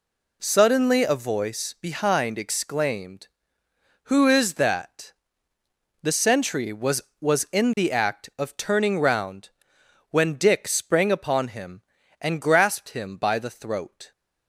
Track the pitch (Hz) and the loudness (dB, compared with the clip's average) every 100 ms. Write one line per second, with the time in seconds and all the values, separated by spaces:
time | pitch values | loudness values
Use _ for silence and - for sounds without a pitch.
0 | _ _ _ _ - 196 220 262 254 254 | _ _ _ _ 0 4 4 4 2 2
1 | 220 139 120 107 104 113 - - 175 147 | 2 -2 -2 -4 -4 -6 -12 -10 -10 -4
2 | 208 175 117 113 104 - - 143 151 107 | 0 2 0 -4 -6 -6 -4 -2 -2 -4
3 | 92 95 - _ _ _ _ _ _ _ | -10 -18 -20 _ _ _ _ _ _ _
4 | - 277 269 269 214 151 127 90 - - | 0 2 4 4 2 0 0 0 -6 -20
5 | - _ _ _ _ _ _ _ _ _ | -20 _ _ _ _ _ _ _ _ _
6 | 151 - 214 262 262 151 110 107 127 135 | -4 0 2 2 2 -4 -4 -4 -2 -2
7 | _ _ 147 147 - 190 240 220 175 123 | _ _ 0 0 0 0 0 0 0 0
8 | 104 - - - 143 - - 208 208 190 | -2 -4 -18 -10 -8 -8 -2 0 0 2
9 | 143 117 98 98 - _ _ _ _ _ | 2 0 -4 -12 -20 _ _ _ _ _
10 | _ 151 160 139 196 185 - - - 160 | _ 0 0 2 2 2 0 -6 0 2
11 | 202 190 - 135 127 107 92 92 _ _ | 2 0 0 -2 -2 -10 -14 -16 _ _
12 | _ _ 156 160 143 160 202 - - 127 | _ _ -4 -2 4 4 4 0 -10 -10
13 | 98 98 107 113 120 - 110 104 85 _ | -8 -2 0 0 -4 -12 -6 -6 -6 _
14 | - _ _ _ | -20 _ _ _